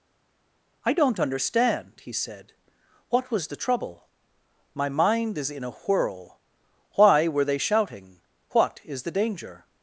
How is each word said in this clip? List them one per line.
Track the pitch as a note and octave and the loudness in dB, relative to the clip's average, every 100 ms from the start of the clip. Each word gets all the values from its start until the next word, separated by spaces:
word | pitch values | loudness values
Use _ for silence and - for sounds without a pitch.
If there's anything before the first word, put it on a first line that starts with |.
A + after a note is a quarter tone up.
| _ _ _ _ _ _ _ _ | _ _ _ _ _ _ _ _
"I | - | -2
don't | D4 C4+ G3+ | 2 2 2
understand," | C#3+ C3+ - A3+ B3 C#3+ F#2+ - | -2 -2 -2 2 2 0 -6 -16
he | - | -10
said. | A2+ - G2+ G2+ _ _ _ _ _ _ | -8 -8 -10 -16 _ _ _ _ _ _
"What | B3 B3+ | -2 0
was | G#3 D3+ | -4 -4
the | C#3+ | -6
trouble? | - B3 G#2 F2 _ _ _ _ _ _ _ | -2 -2 -2 -12 _ _ _ _ _ _ _
My | C#3 C#3+ | -6 -4
mind | C#3 F#3 A3+ A3+ F3 | 2 2 2 -2 -4
is | C3+ | -6
in | D3 | -6
a | B2+ | -10
whirl. | - - G3 A#2+ F#2 F2+ _ _ _ _ _ _ - | -8 0 0 0 -4 -16 _ _ _ _ _ _ 6
Why | G#3 D3+ E3 | 6 8 2
were | D3 | 0
they | C#3 C#3+ | 0 -2
shouting? | - A3 G#3 G#2+ F#2+ F#2 _ _ _ | 0 0 0 -8 -16 -20 _ _ _
What | A#3+ C3+ - | 0 2 -2
is | - C3+ | -10 -8
the | E3+ | -4
danger?" | E3 A3+ F#3 G#2 F2 _ _ | -2 -2 -4 -12 -16 _ _